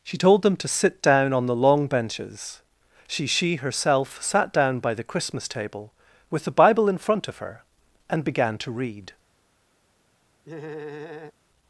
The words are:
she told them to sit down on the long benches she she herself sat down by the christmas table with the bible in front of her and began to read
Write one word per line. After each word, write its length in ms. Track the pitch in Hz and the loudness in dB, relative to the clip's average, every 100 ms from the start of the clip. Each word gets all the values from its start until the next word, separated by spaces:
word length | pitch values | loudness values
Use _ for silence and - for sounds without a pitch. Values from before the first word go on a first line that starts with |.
she 140 | - 180 | -10 2
told 240 | 185 202 | 6 6
them 160 | 202 180 | 4 0
to 100 | - | -4
sit 340 | - 202 - | 0 0 2
down 320 | 151 139 135 | 4 6 4
on 140 | 131 123 | 0 0
the 80 | |
long 320 | 120 135 147 139 | 2 4 4 2
benches 720 | 127 113 - 101 101 - - _ _ _ _ - | -2 -2 -8 -12 -14 -16 -18 _ _ _ _ -12
she 200 | - 139 | -6 -2
she 280 | - 175 165 | -2 0 -2
herself 600 | 135 - 156 135 135 - | -4 -2 2 2 0 -6
sat 300 | - 208 - | 0 0 2
down 280 | 160 135 127 | 2 2 0
by 140 | 120 | -4
the 100 | 113 | -4
christmas 440 | - 180 - 123 - | -6 -6 -6 -8 -10
table 440 | 120 107 104 104 _ _ _ _ | -8 -8 -10 -16 _ _ _ _
with 160 | 160 | -6
the 60 | - | -2
bible 360 | 147 180 226 208 | 6 6 6 0
in 80 | 190 | 0
front 300 | - 214 - | -2 -2 -2
of 100 | - | -12
her 240 | 95 101 _ _ _ _ - | -14 -14 _ _ _ _ -6
and 140 | 160 | -4
began 340 | 147 139 117 107 | -2 0 -2 -2
to 120 | - | -8
read 420 | 117 127 104 95 _ _ _ _ _ _ _ _ _ _ _ _ _ 147 160 156 151 151 147 156 151 151 _ _ _ | -8 -8 -10 -20 _ _ _ _ _ _ _ _ _ _ _ _ _ -18 -16 -12 -12 -14 -14 -14 -16 -18 _ _ _